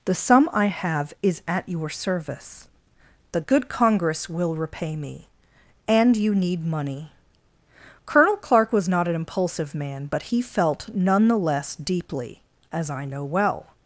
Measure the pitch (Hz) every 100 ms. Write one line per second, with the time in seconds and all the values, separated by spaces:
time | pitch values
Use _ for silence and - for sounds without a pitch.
0 | - 185 - 247 311 208 208 180 175 156
1 | 147 - 196 165 - 180 - 170 156 -
2 | - 180 143 127 - - - _ _ _
3 | _ _ _ 170 156 269 254 - 233 208
4 | 165 156 - 165 170 160 156 - 160 156
5 | 139 139 - _ _ _ _ _ - 220
6 | 240 220 214 202 180 180 165 160 143 135
7 | 156 _ _ _ _ _ _ _ - -
8 | - 294 349 403 - 233 220 214 175 180
9 | 175 165 160 - 180 - 147 151 143 139
10 | 143 156 - 240 240 - 180 - - 214
11 | 185 196 226 226 165 143 139 - 151 180
12 | - 143 120 - _ _ _ 160 151 135
13 | 139 139 143 175 202 123 - _